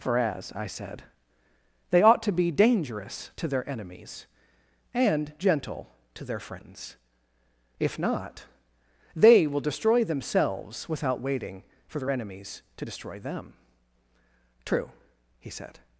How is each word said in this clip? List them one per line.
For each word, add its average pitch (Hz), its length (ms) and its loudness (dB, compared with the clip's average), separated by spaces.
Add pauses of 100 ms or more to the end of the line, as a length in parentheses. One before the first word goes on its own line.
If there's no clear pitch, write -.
For 120 160 0
as, 113 380 -2
I 107 100 -6
said, 98 380 -10 (880)
they 180 100 6
ought 220 220 6
to 208 80 0
be 175 180 2
dangerous 147 840 0
to - 120 -6
their 131 220 -2
enemies, 95 560 -10 (720)
and 156 420 2
gentle 156 540 0 (240)
to - 80 -12
their 113 160 -6
friends; - 560 -14 (840)
if - 200 0
not, 160 460 -4 (720)
they 202 300 10
will 143 140 0
destroy 220 440 2
themselves 127 880 -2
without 131 320 -2
waiting 110 400 -4 (240)
for - 140 -8
their 131 120 -2
enemies 101 520 -6 (160)
to - 80 -6
destroy 104 360 -10
them. 123 360 -8 (1080)
True, 120 260 -2 (480)
he - 100 -14
said. - 300 -14 (200)